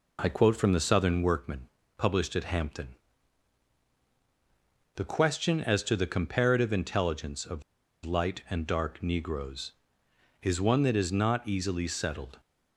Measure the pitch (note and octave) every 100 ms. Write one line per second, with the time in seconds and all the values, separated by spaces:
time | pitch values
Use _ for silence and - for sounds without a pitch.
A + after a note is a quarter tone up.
0 | _ - F#2 - A2 A2+ G#2 F2 - G#2
1 | F#2 F2 F2 E2 - C#2 - _ _ -
2 | G#2+ F#2 E2+ F#2 - F2 D2+ - C2 -
3 | _ _ _ _ _ _ _ _ _ _
4 | _ _ _ _ _ _ _ _ _ -
5 | F#2+ - D#3 D3 - D#3+ A#2+ G#2 - G#2
6 | F2+ G2 E2+ - B2 B2+ A#2 G2+ E2+ G#2
7 | F2 D2+ D2+ C#2+ - D#2+ - _ _ _
8 | E2 F2 F2+ - - F2 D#2+ E2+ D#2 -
9 | F2 F2 D#2 D2 C2+ C2+ - _ _ _
10 | _ _ _ _ G2 F2 G2+ C3 C#3 G#2+
11 | F2 G2 G#2+ A#2+ G#2 F#2+ F#2 F2 E2+ -
12 | E2+ D2+ C2+ - _ _ _